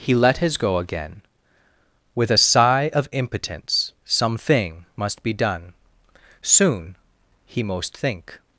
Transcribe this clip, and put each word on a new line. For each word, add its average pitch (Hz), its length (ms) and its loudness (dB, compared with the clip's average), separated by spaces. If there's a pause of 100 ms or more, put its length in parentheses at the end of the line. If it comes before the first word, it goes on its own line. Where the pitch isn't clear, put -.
He 127 120 2
let 123 220 4
his 165 200 -2
go 95 220 0
again 87 420 -8 (920)
with 120 160 0
a 110 60 4
sigh 131 560 4
of 143 180 -2
impotence. - 800 -6 (140)
Some 113 320 0
thing 87 480 0 (100)
must 101 260 -6
be 113 120 -2
done... 92 400 -4 (680)
soon... 95 560 2 (500)
he - 160 -4
most 95 360 -6
think. 110 420 -6 (180)